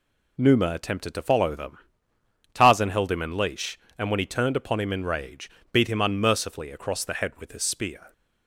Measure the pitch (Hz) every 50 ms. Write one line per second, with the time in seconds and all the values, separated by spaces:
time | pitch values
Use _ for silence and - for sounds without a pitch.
0 | _ _ _ _ _ _ _ - 127 135 135 117 95 82 85 - - - 101 90
1 | - 87 - - - - 135 117 95 80 73 71 71 67 71 - _ _ _ _
2 | _ _ _ _ _ _ _ _ _ _ _ - 127 123 117 101 104 98 92 107
3 | 98 90 92 82 82 80 85 98 104 87 67 - - - - _ _ _ _ -
4 | 104 104 104 98 95 - - - 123 131 135 - _ - 117 107 104 98 95 95
5 | 92 90 82 76 67 - - - - - - _ _ _ - 117 117 110 113 107
6 | 104 101 101 98 107 113 107 - - 98 - - 78 69 69 - - 104 92 -
7 | - - 82 - - 90 - - - - - - - - - - 113 90 69 -
8 | - - _ _ _ _ _ _ _